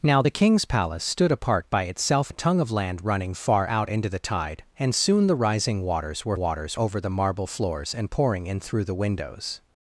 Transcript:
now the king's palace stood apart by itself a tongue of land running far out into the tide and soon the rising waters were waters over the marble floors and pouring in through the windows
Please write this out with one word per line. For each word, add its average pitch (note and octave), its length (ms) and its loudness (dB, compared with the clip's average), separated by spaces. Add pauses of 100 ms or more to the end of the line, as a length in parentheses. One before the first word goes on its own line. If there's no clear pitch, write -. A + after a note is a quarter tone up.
now C#3 200 6
the C#3 100 4
king's G#3+ 340 4
palace E2+ 380 -2
stood F3 300 2
apart A2+ 380 0
by G2 140 2
itself C#3 480 -2
a - 60 -14
tongue F3+ 260 0
of C3+ 100 0
land F#2 360 -2
running F#2+ 280 0
far G2 360 2
out A2 200 0
into G#2+ 200 -2
the F#2 100 -4
tide D#2 460 -4 (120)
and C3 160 0
soon G3+ 340 4
the F3 100 4
rising G#2+ 460 0
waters D#2+ 420 -4
were G#2 120 0
waters D#2+ 420 -2
over A2 240 0
the F#2 80 -4
marble F#2+ 380 0
floors D#2+ 480 -4
and A2 160 -4
pouring G2+ 380 0
in G2 120 -4
through G#2 260 -2
the F#2+ 100 -4
windows F#2 640 -4 (240)